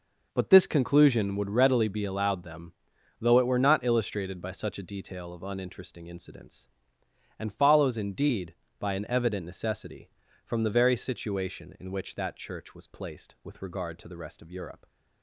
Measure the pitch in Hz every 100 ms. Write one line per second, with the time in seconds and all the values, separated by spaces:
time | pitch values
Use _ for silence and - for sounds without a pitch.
0 | _ _ _ - 113 185 - 151 123 147
1 | 147 113 98 98 101 107 131 127 110 101
2 | 101 98 101 95 87 82 85 _ _ _
3 | _ _ 117 123 123 127 135 147 127 117
4 | 107 104 95 92 87 90 107 - 90 101
5 | - 90 87 87 95 95 92 - 90 87
6 | 85 87 - 73 - - - _ _ _
7 | _ _ _ _ 113 - 143 151 139 113
8 | 101 95 143 110 87 _ _ _ 101 98
9 | 101 123 120 101 85 - 110 110 85 71
10 | - _ _ _ _ 117 110 113 123 123
11 | - 120 110 98 95 - 80 - 92 95
12 | - - 92 - - 87 - 85 - -
13 | 92 78 - - 90 - 95 92 87 85
14 | 85 85 78 - 82 90 80 - _ _
15 | _ _